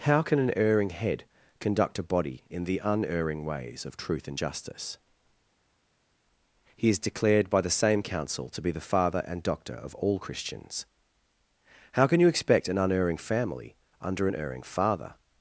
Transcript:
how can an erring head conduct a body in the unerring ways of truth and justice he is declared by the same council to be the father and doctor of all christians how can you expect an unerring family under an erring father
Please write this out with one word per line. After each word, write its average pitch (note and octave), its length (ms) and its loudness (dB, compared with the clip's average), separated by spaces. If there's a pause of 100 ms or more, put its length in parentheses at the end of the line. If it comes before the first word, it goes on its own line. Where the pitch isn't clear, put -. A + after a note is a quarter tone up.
how D3 180 4
can D3+ 160 2
an C3 160 2
erring G#2+ 340 4
head E2+ 360 -4 (340)
conduct G#2 400 2
a F#2 40 -6
body D#2+ 460 -2
in F2 140 -6
the F2+ 200 -2
unerring E2 640 0
ways B1+ 400 -8
of C2+ 120 -12
truth - 300 -6
and C#2+ 80 -8
justice - 640 -8 (1800)
he A2+ 140 4
is F#2+ 80 2
declared G#2 500 2
by F#2+ 140 4
the F2+ 80 -2
same G#2+ 320 2
council C#2+ 480 -6
to - 100 -10
be E2+ 100 0
the D#2 180 -8
father F2+ 380 2
and F2 160 -8
doctor - 300 -4
of B1 220 -12
all G2 240 -2
christians - 680 -10 (1040)
how C3 160 6
can E3+ 120 4
you F3 60 8
expect C3 420 4
an F#2 100 0
unerring F#2 400 2
family F#2 580 -4 (260)
under F#2+ 260 -2
an F#2+ 80 2
erring C2 280 -6
father - 540 -2 (240)